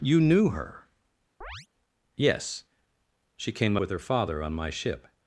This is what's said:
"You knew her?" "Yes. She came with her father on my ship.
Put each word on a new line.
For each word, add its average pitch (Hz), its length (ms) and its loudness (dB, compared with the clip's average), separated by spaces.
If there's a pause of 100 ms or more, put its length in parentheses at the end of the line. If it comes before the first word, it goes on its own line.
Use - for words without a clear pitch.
"You 156 160 4
knew 165 300 6
her?" - 380 -8 (1300)
"Yes. - 480 -2 (720)
She - 160 -8
came 104 280 0
with 92 100 -2
her 92 80 -4
father 87 420 -2
on 78 140 -6
my 80 160 -4
ship. - 380 -8 (200)